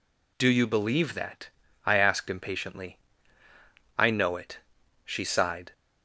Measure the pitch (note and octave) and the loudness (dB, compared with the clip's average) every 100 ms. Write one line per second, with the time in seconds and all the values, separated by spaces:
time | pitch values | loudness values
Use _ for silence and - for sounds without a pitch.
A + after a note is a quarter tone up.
0 | _ _ _ _ B2+ B2 A#2 A2+ G#2 D3 | _ _ _ _ 4 4 4 2 0 0
1 | D3 - F#2+ - - _ _ _ - G#2 | -2 -4 -8 -10 -20 _ _ _ 0 4
2 | G2+ - - F#2 - F#2+ F#2+ F2+ F#2 - | 4 2 -6 -8 -6 -8 -8 -12 -14 -16
3 | _ _ _ _ _ - - _ _ - | _ _ _ _ _ -20 -20 _ _ 0
4 | A2+ G#2+ F2+ F2 - - _ _ _ _ | 2 2 0 -2 -12 -20 _ _ _ _
5 | - - F#2+ - F2+ E2+ F2+ _ _ _ | -12 -8 -4 0 0 -2 -14 _ _ _